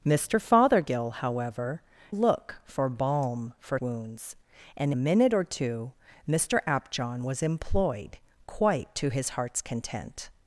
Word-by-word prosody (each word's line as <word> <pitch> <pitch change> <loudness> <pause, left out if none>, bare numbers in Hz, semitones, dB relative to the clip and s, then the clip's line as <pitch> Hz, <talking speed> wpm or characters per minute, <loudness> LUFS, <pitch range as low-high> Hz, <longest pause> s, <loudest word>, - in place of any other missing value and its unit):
Mister 150 +8 +3
Fothergill, 195 - +5
however, 120 +3 -4 0.3
look 220 +2 +1
for 135 -2 -2
balm 125 -2 -2
for 135 - -3
wounds, 115 -2 -7 0.4
and 145 +1 0
a 140 - 0
minute 185 - +5
or 195 -4 +3
two, 120 -6 -5 0.3
Mister 160 +10 +3
Apjohn 125 -4 -2
was 130 +2 -4
employed 165 +4 -2 0.3
quite 215 -2 +1
to 145 - 0
his 130 -1 -1
heart's 120 -1 -3
content. 115 -2 -8
135 Hz, 125 wpm, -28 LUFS, 120-165 Hz, 0.4 s, Fothergill